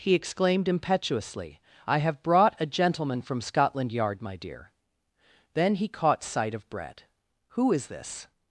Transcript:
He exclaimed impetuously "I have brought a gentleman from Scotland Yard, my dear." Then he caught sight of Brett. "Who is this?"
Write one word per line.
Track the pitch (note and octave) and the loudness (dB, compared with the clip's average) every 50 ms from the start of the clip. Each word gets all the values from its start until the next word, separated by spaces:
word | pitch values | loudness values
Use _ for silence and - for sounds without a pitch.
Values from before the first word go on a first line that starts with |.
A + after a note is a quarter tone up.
He | - G3 F#3 | 4 4 2
exclaimed | E3 - - - - F#3+ F#3 F#3 F#3+ F#3 | 2 2 -4 -2 0 2 2 2 2 2
impetuously | F#3 F3+ F3 - - F#3+ F#3 - - D3 A2 - - - G#2 F2+ D#2 D2 _ _ _ - - - | 0 0 0 2 0 0 0 0 -2 -2 -2 -4 -6 -10 -10 -10 -10 -14 _ _ _ -20 -12 -2
"I | - C3+ D3+ | 0 0 2
have | D3 E3 D3+ - _ | 2 0 -2 -2 _
brought | E3 E3+ F3+ G3+ A3+ - - | 4 6 6 6 6 4 0
a | D#3+ | -6
gentleman | D3 - - F3+ F3 E3 - D#3 C#3 B2+ B2 | -4 0 2 2 2 2 0 -2 -2 -4 -4
from | - - C3+ B2 | -4 -4 -6 -6
Scotland | G#2+ - - D#3 C#3+ - - C3+ C3 A#2+ | -6 -2 2 2 2 2 2 -4 -4 -2
Yard, | A2 A#2+ A2 G#2 G2+ F#2+ | 0 0 -2 -2 -2 -6
my | A2+ G#2 F#2+ | -8 -10 -10
dear." | F2 - F2 C2+ - - _ _ _ _ _ _ _ _ _ _ _ _ _ _ _ _ _ _ | -10 -12 -12 -12 -14 -18 _ _ _ _ _ _ _ _ _ _ _ _ _ _ _ _ _ _
Then | D#3 E3+ G3 G#3+ | 0 2 2 2
he | E3+ G#3+ | 0 -2
caught | - - - E3 D#3 C#3 - - | -6 -4 2 2 2 2 2 -2
sight | - - B2+ A2+ A2 A2 | -6 -4 -4 -2 -2 -6
of | A2 - _ | -10 -12 _
Brett. | - G2 E2 C#2 - - _ _ _ _ _ _ _ _ _ _ | -10 -10 -10 -10 -14 -18 _ _ _ _ _ _ _ _ _ _
"Who | _ A#3 B3+ C4 | _ 0 2 2
is | F#3+ C#3 - | 2 0 -2
this?" | - G2 C#2+ - - - - - _ _ _ _ _ | -6 -12 -12 -12 -12 -14 -14 -16 _ _ _ _ _